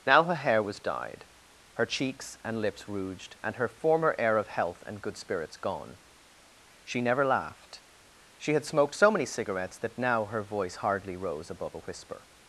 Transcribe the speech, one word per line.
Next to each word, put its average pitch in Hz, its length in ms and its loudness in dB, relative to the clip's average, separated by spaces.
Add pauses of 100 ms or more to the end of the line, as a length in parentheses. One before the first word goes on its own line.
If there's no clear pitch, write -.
Now 143 180 10
her 175 120 2
hair 127 280 4
was 101 160 -4
dyed, 62 460 -6 (480)
her 117 120 0
cheeks - 580 -6
and 113 160 -4
lips 104 280 -4
rouged, 95 560 -8
and 110 120 -4
her 123 120 0
former 160 500 2
air 110 200 4
of 104 100 0
health 87 380 -4
and 101 160 -10
good 104 160 -6
spirits 85 400 -6
gone. 78 400 -6 (880)
She - 180 -4
never 123 240 4
laughed. 101 560 -2 (560)
She - 160 0
had 147 120 2
smoked 147 300 2
so 208 160 8
many 175 160 0
cigarettes 95 520 -4
that - 200 -6
now 120 280 2
her 107 160 -4
voice 98 340 -4
hardly 98 400 -2
rose 85 340 -6
above 82 240 -8
a 82 60 -10
whisper. - 460 -12 (240)